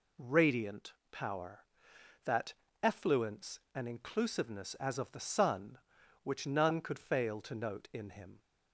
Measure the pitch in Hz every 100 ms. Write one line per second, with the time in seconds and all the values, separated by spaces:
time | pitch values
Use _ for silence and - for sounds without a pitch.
0 | _ - 123 156 160 120 104 104 - -
1 | _ - 113 98 90 104 _ _ - -
2 | - - - 117 - - _ _ 226 -
3 | 190 135 110 107 - - _ 135 120 120
4 | - - 226 - 117 101 95 - 135 131
5 | 120 - - - 185 95 104 127 _ _
6 | - _ - 135 147 143 160 160 160 139
7 | - 139 117 107 - 113 110 98 - 117
8 | 104 95 95 104 _ _ _